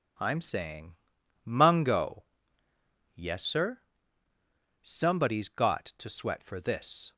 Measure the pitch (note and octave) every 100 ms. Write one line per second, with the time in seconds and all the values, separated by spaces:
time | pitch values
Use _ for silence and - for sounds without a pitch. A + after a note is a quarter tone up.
0 | _ - G#2 D3+ - G2 E2 D2+ E2 -
1 | _ _ _ _ - A#2+ D#3+ E3+ C3+ G2
2 | D2+ - _ _ _ _ _ _ _ _
3 | _ - F2 F2+ - D3+ G3 B3 _ _
4 | _ _ _ _ _ _ _ _ - -
5 | E3 F#3 C3 G#2+ G2+ - A2+ - - -
6 | G#2+ - A2+ - - F#2+ G#2 G2 - -
7 | -